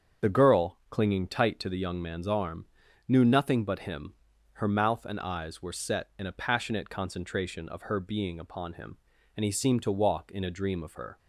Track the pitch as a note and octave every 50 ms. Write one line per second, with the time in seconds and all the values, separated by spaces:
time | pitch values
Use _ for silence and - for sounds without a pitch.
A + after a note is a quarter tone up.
0 | _ _ _ _ - G#2+ F2+ B2+ C#3 C#3 A#2+ F2+ E2+ F2+ - _ _ _ - -
1 | A2 G#2 G2 F#2+ F#2 - - - A#2+ A2 - - - F#2+ F#2 F#2 F#2 F2+ F2 F2+
2 | E2+ E2 E2 F2 F2 G#2 G#2 G#2+ F#2+ E2+ D#2+ F2+ G2 _ _ _ _ _ _ _
3 | _ - B2+ C3 B2+ A#2 B2 C#3 C#3+ - C3+ A#2+ G#2+ G2+ F#2+ - - G2+ E2+ C#2+
4 | D2 F2+ - _ _ _ _ _ _ _ _ - A2 G#2 G2+ G#2 G#2 A2 A#2 A2+
5 | - - G#2 G2 - F#2 F2+ E2+ D#2+ D#2+ - - - F2 - - - - A2 F#2
6 | - _ _ - G2 F#2 - - - - A#2+ A#2 - - A2+ G2+ - - - -
7 | F#2+ F2+ - G2 F2 - - G2+ F#2 F2 - F2 E2 - - - - - G#2+ G2
8 | F2+ F2 G#2 G#2 G2+ F#2 E2+ E2 D#2 - - F#2 F2 E2+ E2+ - - - - _
9 | _ _ _ _ _ _ _ - G#2+ G#2 G2 - - C3+ B2 A#2 - A2+ G2 G2
10 | G#2 G2+ E2+ D#2+ - - - G2 F#2+ F2+ F2 F#2 G2 G2 F#2+ F2 D#2 D2+ - -
11 | B1 G#1+ - _ _